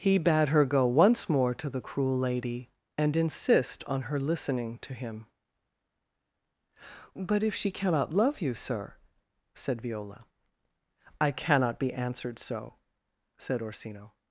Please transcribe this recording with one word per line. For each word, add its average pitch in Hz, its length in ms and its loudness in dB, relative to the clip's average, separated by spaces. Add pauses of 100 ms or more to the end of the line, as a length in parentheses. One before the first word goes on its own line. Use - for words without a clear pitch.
He 196 160 4
bade 156 320 4
her 147 160 6
go 131 220 2
once 170 420 6
more 131 240 4
to 120 160 -6
the 127 100 -4
cruel 131 380 -2
lady, 123 540 -2 (260)
and 151 180 2
insist 165 680 2
on 131 260 -4
her 143 100 -2
listening 131 600 -2
to - 160 -8
him. 110 320 -10 (1900)
"But 196 280 0
if 220 100 0
she - 160 -2
cannot 170 420 0
love 226 300 2
you, 131 140 -2
sir?" - 400 -6 (580)
said 120 260 -4
Viola. 107 460 -8 (920)
"I 147 120 2
cannot 131 460 2
be 127 160 -2
answered 123 460 -6
so," 113 340 -8 (640)
said 123 240 -4
Orsino. 104 520 -10 (160)